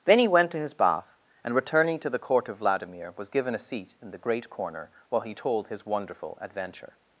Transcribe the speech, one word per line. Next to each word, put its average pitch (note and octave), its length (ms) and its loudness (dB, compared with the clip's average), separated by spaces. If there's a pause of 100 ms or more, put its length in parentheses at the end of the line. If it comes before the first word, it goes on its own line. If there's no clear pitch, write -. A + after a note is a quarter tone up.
Then G#3 140 8
he A#3+ 80 6
went F3 240 6
to E3+ 60 -6
his D3+ 160 -4
bath, F2 420 2 (280)
and A#2+ 100 -4
returning D#3 460 2
to D3+ 100 -6
the B2 100 -2
court B2 300 0
of G2+ 80 -10
Vladimir F#2 600 -2
was G2+ 120 -12
given B2+ 260 -2
a G#2+ 40 -6
seat - 420 -10
in G#2+ 100 -16
the F#2 60 -14
great A#2 320 -4
corner E2 400 -8 (200)
while A#2 120 0
he A2 120 -10
told A2 340 -4
his G#2 180 -10
wonderful G2 560 -6
adventure. F#2+ 560 -12 (240)